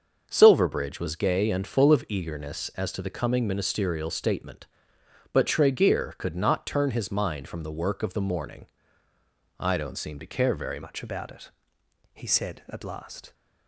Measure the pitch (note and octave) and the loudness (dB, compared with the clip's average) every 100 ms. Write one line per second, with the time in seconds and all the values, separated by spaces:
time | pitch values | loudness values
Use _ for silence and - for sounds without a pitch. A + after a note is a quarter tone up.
0 | _ _ _ - A3 C#3+ E2+ D2 C#2+ - | _ _ _ 8 10 10 4 2 -4 -4
1 | E2+ D2+ G2 F2+ G#2 F#2 F#2+ - D3 D3 | -6 0 0 2 2 0 0 4 6 6
2 | - G2+ D#2+ D2+ D2 - - - F#2+ - | 2 -4 -4 -6 -6 -8 -8 -4 -4 -4
3 | F2+ - A#2+ B2+ A2 G2 - - F#2+ D#2+ | -6 -2 0 0 0 -2 -2 -2 0 -2
4 | D#2+ - A#2 G2+ C2+ C2 - _ _ _ | -4 -2 -2 -2 -6 -16 -20 _ _ _
5 | _ - _ C3 - - C#3+ C3 F#3+ D#2+ | _ -20 _ 0 2 2 2 4 2 4
6 | C2 - F2+ E2 G#2+ B2+ - C#3+ C#3+ A#2 | -2 -4 -6 0 0 0 -2 -2 0 -2
7 | G2+ G2+ G2 D2+ C#2+ F2 D#2 D#2 F2 G#2 | -2 -2 -2 -4 -8 -8 -6 -2 -2 -2
8 | G2+ G#2+ G2 F2 C#2+ G1+ - _ _ _ | -4 -2 -2 -2 -6 -12 -20 _ _ _
9 | _ _ _ _ _ _ F2+ F2+ C#2+ D2+ | _ _ _ _ _ _ -2 0 -2 -6
10 | D#2 D2 - - B2+ E2 C2+ C#2+ D#2 - | -10 -10 -10 0 0 0 -4 -6 -10 -12
11 | A2 F#2+ F2+ - - _ _ _ _ _ | -8 -8 -10 -14 -20 _ _ _ _ _
12 | _ - A2+ - F#2+ E2 - - F#2+ F2+ | _ -14 -4 -2 -2 -10 -12 -10 -8 -10
13 | - - - _ _ _ | -12 -16 -18 _ _ _